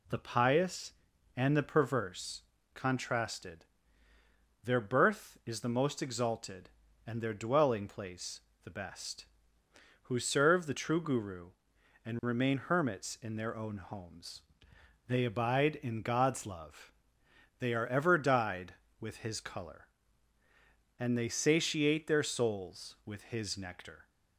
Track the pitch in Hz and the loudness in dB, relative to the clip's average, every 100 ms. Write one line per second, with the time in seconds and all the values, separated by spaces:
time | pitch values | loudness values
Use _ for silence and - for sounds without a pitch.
0 | - 117 - 120 123 151 185 - - _ | -6 -8 0 4 6 4 2 -4 -12 _
1 | _ _ _ - 135 147 143 160 131 131 | _ _ _ 0 2 2 4 2 4 0
2 | 95 90 - - _ _ _ - 131 131 | -2 -10 -12 -12 _ _ _ -4 -2 -2
3 | - 120 113 - 92 82 _ _ _ _ | -2 -2 -2 -6 -12 -16 _ _ _ _
4 | _ _ _ _ _ _ - 123 101 127 | _ _ _ _ _ _ 2 2 4 6
5 | 196 202 - - - 113 123 120 143 - | 6 4 -12 -14 -10 -6 -2 0 0 -2
6 | 147 107 120 113 - 95 - _ _ _ | -6 -2 -2 -2 -8 -14 -16 _ _ _
7 | - 113 113 101 113 139 143 110 101 - | -10 -6 -4 -4 2 4 4 2 -4 -8
8 | 98 90 - - _ _ 110 92 90 - | -10 -10 -12 -14 _ _ -14 -10 -10 -10
9 | - - - _ _ _ _ - - _ | -12 -12 -16 _ _ _ _ -20 -20 _
10 | - 123 - 143 147 180 160 123 - 165 | -4 -2 0 4 6 6 2 -6 0 0
11 | 156 123 101 90 87 _ _ _ _ _ | 2 -2 -2 -10 -14 _ _ _ _ _
12 | 113 117 120 120 131 135 - 175 139 95 | -8 -4 -2 2 2 0 2 2 2 -2
13 | - - 110 110 110 113 110 101 90 104 | -10 -10 -8 -6 -6 -6 -8 -8 -10 -12
14 | 87 82 - - _ _ - - - _ | -12 -16 -16 -18 _ _ -20 -20 -20 _
15 | - 123 123 107 117 131 151 151 123 110 | -2 0 0 0 2 4 2 0 -6 -4
16 | 98 120 131 131 107 87 78 - - _ | 0 4 4 2 -10 -10 -14 -18 -20 _
17 | _ _ _ _ _ _ 123 117 123 127 | _ _ _ _ _ _ 0 0 2 2
18 | 165 170 139 127 107 92 90 - _ _ | 6 4 6 4 4 -4 -10 -16 _ _
19 | 110 - 113 107 - 104 85 - - _ | -12 -6 -6 -6 -8 -10 -10 -16 -20 _
20 | _ _ _ _ _ _ _ _ _ _ | _ _ _ _ _ _ _ _ _ _
21 | 123 120 117 - 151 160 - 160 147 156 | 0 0 0 2 4 4 2 2 2 2
22 | 156 151 - - 120 101 90 - - - | 2 0 2 0 0 0 -8 -12 -18 -16
23 | - 101 - 117 101 98 92 - - 80 | -12 -12 -6 -6 -4 -6 -8 -12 -16 -18
24 | - _ _ | -20 _ _